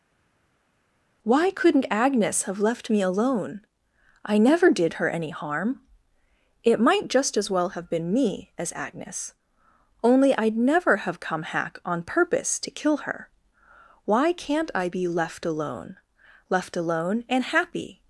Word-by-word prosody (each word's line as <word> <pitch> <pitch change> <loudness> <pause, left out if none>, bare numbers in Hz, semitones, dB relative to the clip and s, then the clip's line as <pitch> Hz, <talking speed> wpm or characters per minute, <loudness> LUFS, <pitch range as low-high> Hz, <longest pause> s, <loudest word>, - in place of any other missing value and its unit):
Why 280 - +3
couldn't 330 -8 +4
Agnes 230 0 +2
have 195 0 -7
left 225 +5 -1
me 215 -2 +2
alone? 210 +3 -1 0.6
I 210 0 +1
never 330 - +7
did 170 - 0
her 170 -6 0
any 160 -1 -5
harm. 180 - -5 0.8
It 230 -1 +4
might 340 - +4
just 265 -1 +1
as 215 0 0
well 180 -2 0
have 175 -2 -11
been 170 +2 -3
me 250 -4 -1
as - - -5
Agnes. - - -9 0.7
Only 265 +3 +6
I'd 220 +1 0
never 285 - +4
have 175 -4 -6
come 160 -2 -5
hack - - -4
on 175 -2 -3
purpose 350 - 0
to - - -7
kill 300 0 0
her. - - -9 0.8
Why 255 +12 +3
can't 320 -2 -3
I 185 -1 -1
be 180 0 -3
left 170 0 -4
alone 160 +4 -6 0.5
left 185 -1 -2
alone 175 +6 -2
and 255 0 +1
happy?" 335 +6 -2
215 Hz, 145 wpm, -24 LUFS, 180-275 Hz, 0.8 s, never